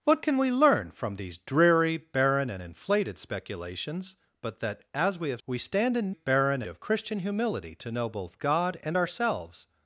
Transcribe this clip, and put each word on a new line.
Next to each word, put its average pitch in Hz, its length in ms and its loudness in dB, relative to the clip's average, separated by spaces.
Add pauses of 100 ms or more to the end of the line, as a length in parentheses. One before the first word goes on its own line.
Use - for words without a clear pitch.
What 302 200 4
can 277 160 2
we 262 120 2
learn 247 380 4
from 101 260 -6
these 92 220 -8
dreary, 165 600 4
barren, 135 520 2
and 95 120 -8
inflated 104 580 -2
speculations, 95 960 -6 (260)
but 113 180 -8
that, 104 260 -6 (100)
as 175 240 0
we 160 100 -4
have 120 140 -6
we 127 140 -4
stand 233 380 0
in 202 160 -2
barren 139 560 2
of 85 160 -10
Christian 214 380 -2
humility 120 560 -4
to - 160 -10
know 117 180 -2
both 101 300 -8
God 170 440 0
and 165 140 -2
ourselves 175 720 -2 (180)